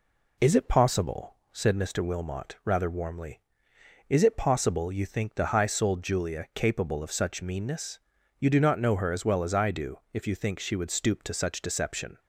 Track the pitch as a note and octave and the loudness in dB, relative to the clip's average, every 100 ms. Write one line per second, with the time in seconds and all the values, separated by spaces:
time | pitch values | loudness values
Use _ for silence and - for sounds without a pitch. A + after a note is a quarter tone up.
0 | _ _ _ _ C3 A#3 - C3+ B2 - | _ _ _ _ 4 4 4 4 6 4
1 | D#2 - - _ _ - A2 G2 F#2 - | -2 -4 -10 _ _ 0 2 2 -2 -2
2 | F2 F2 E2 C2+ - - - F#2 F2+ F2 | -2 -4 -4 -8 -10 -10 -2 0 0 -4
3 | E2 E2+ D#2+ - _ _ _ _ - - | -6 -8 -12 -14 _ _ _ _ -20 -20
4 | _ C#3 A3 - D3 B2 - E2+ F2 G2 | _ 4 4 4 2 2 2 0 -2 -2
5 | G2 - A2 - E2+ G#2+ G#2 - G#2 F2+ | -2 -2 -4 -2 0 2 2 2 0 0
6 | F2+ F#2+ E2+ D#2 E2+ - A2+ A2 E2 D2+ | 0 0 0 -6 -8 0 0 2 -2 -4
7 | D#2 - F2+ - F2+ F#2 A2 D#3 - - | -4 -2 -2 -2 -6 -4 -4 -6 -8 -14
8 | _ _ _ _ C#3 C#3 D3+ G2+ A#2 G2 | _ _ _ _ 2 4 4 4 2 2
9 | F#2 F2+ A2 F#2+ E2+ G2 G#2+ D#2+ C2+ C2+ | 0 0 2 0 2 2 0 -2 -6 -10
10 | _ A2 - F#2+ G#2+ F#2 - G2 E2+ - | _ -6 -4 -4 -4 -6 -4 -4 -2 0
11 | A#2 G2+ - - F2+ - F2 - D2+ - | 0 -2 -6 -4 -4 -4 -6 -4 -4 -6
12 | C2+ - | -10 -14